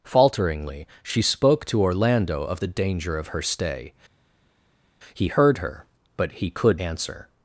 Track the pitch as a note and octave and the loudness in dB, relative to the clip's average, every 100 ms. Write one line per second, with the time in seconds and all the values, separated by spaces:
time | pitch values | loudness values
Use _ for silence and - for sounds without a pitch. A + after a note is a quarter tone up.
0 | - C3 C3+ - F2+ D2+ D2 C#2 D#2+ - | 2 4 4 4 -2 -2 -8 -10 -16 -18
1 | - A#2 - - C3+ D3 - A2+ F#2+ F2+ | -4 0 0 4 4 4 0 0 2 2
2 | A2+ A#2+ F2 D2 D2 F#2 F#2 E2+ F#2+ F2+ | 2 2 0 -4 -6 -4 -4 -2 -2 -2
3 | E2+ D#2 D#2 E2 - - F2 C2 C2 _ | -4 -6 -6 -6 -6 -4 -4 -6 -12 _
4 | _ _ _ _ _ _ _ _ _ _ | _ _ _ _ _ _ _ _ _ _
5 | - - F#2 - C#3+ C3 - - - _ | -20 -4 0 4 4 4 -4 -10 -20 _
6 | _ - - - F2 - A#2 F2 F2 E2 | _ -4 -4 -2 -6 2 2 2 -2 -6
7 | - - - _ | -8 -10 -18 _